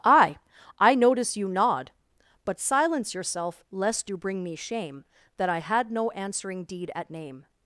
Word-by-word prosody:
Aye, -, -, +8 dB, 0.4 s
I -, -, +8 dB
notice 245 Hz, -2 st, +4 dB
you 200 Hz, -1 st, -2 dB
nod, 190 Hz, +1 st, +1 dB, 0.5 s
But -, -, -4 dB
silence 285 Hz, -3 st, +2 dB
yourself, 175 Hz, -1 st, -5 dB
lest 205 Hz, +3 st, -1 dB
you 195 Hz, -, -5 dB
bring 195 Hz, +1 st, -5 dB
me 170 Hz, -2 st, -8 dB
shame 155 Hz, -, -8 dB, 0.3 s
That 185 Hz, -2 st, 0 dB
I 170 Hz, -1 st, 0 dB
had 225 Hz, +6 st, 0 dB
no 225 Hz, 0 st, -1 dB
answering 195 Hz, -1 st, -6 dB
deed 180 Hz, 0 st, -10 dB
at 170 Hz, 0 st, -8 dB
name. 150 Hz, -4 st, -13 dB
195 Hz, 165 wpm, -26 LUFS, 175-225 Hz, 0.5 s, Aye